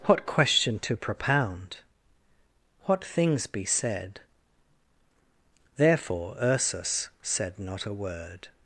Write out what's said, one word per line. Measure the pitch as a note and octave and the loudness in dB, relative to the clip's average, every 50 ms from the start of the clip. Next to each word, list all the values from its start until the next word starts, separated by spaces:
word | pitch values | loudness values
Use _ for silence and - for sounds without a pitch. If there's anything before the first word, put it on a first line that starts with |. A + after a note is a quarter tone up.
| - | 6
What | - G3 - - | 6 4 4 4
question | - - - C#3+ - - - - B2+ A2 G#2 | -2 2 4 4 4 4 2 2 0 -2 -2
to | - - A#2+ | -2 -4 -4
propound! | - - - G#2 - - - C#3 C#3+ B2+ G2 F2+ F2+ F#2+ F#2 - - _ _ _ _ _ _ _ _ _ _ _ _ _ _ _ _ _ _ _ _ _ | -4 -2 -6 -6 -4 0 2 4 4 2 0 -4 -10 -12 -16 -18 -20 _ _ _ _ _ _ _ _ _ _ _ _ _ _ _ _ _ _ _ _ _
What | - F#3+ F#3 - | 0 0 0 0
things | - - F3 E3+ E3 D3+ B2 - | -4 0 2 4 4 4 2 0
be | - - G2+ F#2+ | -4 -6 -6 -2
said. | - - - - A#2+ G#2 F2+ F#2 F#2+ G2+ - - _ _ _ _ _ _ _ _ _ _ _ _ _ _ _ _ _ _ _ _ _ _ _ _ _ _ _ _ _ _ | 0 -2 0 0 -2 -2 -4 -6 -10 -14 -20 -20 _ _ _ _ _ _ _ _ _ _ _ _ _ _ _ _ _ _ _ _ _ _ _ _ _ _ _ _ _ _
Therefore | - D3 D#3+ E3 D3 - - F#2 F2 E2+ F#2 - - | 4 6 6 6 4 0 -6 -6 -6 -6 -8 -4 0
Ursus | B2 B2 C3 C3 - - - F2+ F2+ - - - - - _ _ | 2 2 2 2 0 -2 -4 -4 -6 -4 -4 -4 -6 -8 _ _
said | - - - - G#2+ F#2 F#2 - | -6 -4 -2 -2 -2 -4 -6 -8
not | G2 F#2 F#2+ G2 - | -8 -8 -6 -6 -6
a | A2 G2+ | -8 -6
word. | G2+ G2+ F#2 F2 E2+ E2 F2 F2 F2+ - - _ _ _ | -6 -6 -6 -6 -8 -12 -14 -16 -18 -20 -20 _ _ _